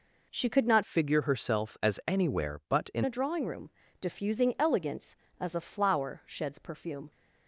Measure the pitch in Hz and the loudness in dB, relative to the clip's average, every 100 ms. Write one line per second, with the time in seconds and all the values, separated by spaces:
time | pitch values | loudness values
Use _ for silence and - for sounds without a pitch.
0 | _ _ _ - 240 277 226 220 208 170 | _ _ _ -4 2 4 6 4 4 0
1 | 147 151 147 131 - 107 110 - 107 - | 4 2 2 0 2 0 0 0 0 0
2 | - 190 175 92 73 73 _ 147 - - | -2 2 2 2 -2 -4 _ -2 0 -2
3 | 254 240 277 339 208 92 - _ _ _ | -2 -2 -4 -2 -4 -6 -12 _ _ _
4 | 180 - 202 214 254 - 320 240 151 131 | -8 -4 -4 2 0 2 0 0 -2 -6
5 | - - _ _ 180 170 - - 202 160 | -8 -12 _ _ -4 -4 -6 0 2 2
6 | 135 - - - 147 139 - 160 170 143 | -2 -8 -14 -6 -6 -6 -12 -10 -8 -8
7 | 143 _ _ _ | -10 _ _ _